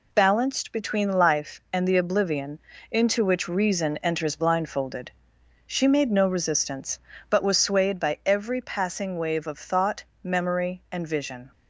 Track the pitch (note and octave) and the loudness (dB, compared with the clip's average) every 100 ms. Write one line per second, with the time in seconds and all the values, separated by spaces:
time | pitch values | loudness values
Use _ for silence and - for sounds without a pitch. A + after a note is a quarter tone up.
0 | _ - F#3+ G#3+ C4+ - - A3+ - G#3+ | _ 4 4 4 0 -4 -6 -8 -4 -2
1 | G3+ F#3+ E3+ D3+ D3 - _ F#3 F#3 F#3 | 0 4 4 4 -2 -16 _ -2 2 2
2 | F3 G3 F3+ D3 C#3 D3+ _ - - - | 2 0 0 -2 -4 -10 _ -20 -4 0
3 | A#3 A#3+ F#3+ F3+ - F3+ G#3+ F3+ D#3 D3+ | 2 2 2 0 0 0 2 2 0 -2
4 | E3+ E3+ D#3 - E3 E3 D#3+ C#3 C3 B2+ | -2 -2 -2 0 0 0 0 -4 -6 -8
5 | - _ _ _ _ _ _ - C4+ C#4+ | -12 _ _ _ _ _ _ 0 2 4
6 | C4+ G3 F#3+ F#3 E3 D3+ - C3+ - - | 2 2 2 0 -2 -2 -4 -8 -8 -12
7 | _ - - G#3 G3 F#3+ - G3 F#3+ F#3+ | _ -20 0 2 2 0 2 2 2 0
8 | D3+ - - G3+ G#3+ B3+ - - F3+ - | -2 -2 0 0 0 -6 -6 -4 -4 -4
9 | G3 F3 D#3+ D#3+ D#3 D3 - F#3 G3 - | -6 -2 -2 -2 -4 -10 -2 0 0 -4
10 | - _ F3+ F#3 F3+ F3+ F3+ F3+ _ F3+ | -14 _ -4 -2 0 -2 -2 -6 _ -8
11 | D#3 D#3 C#3 B2 B2+ _ | -4 -4 -4 -12 -16 _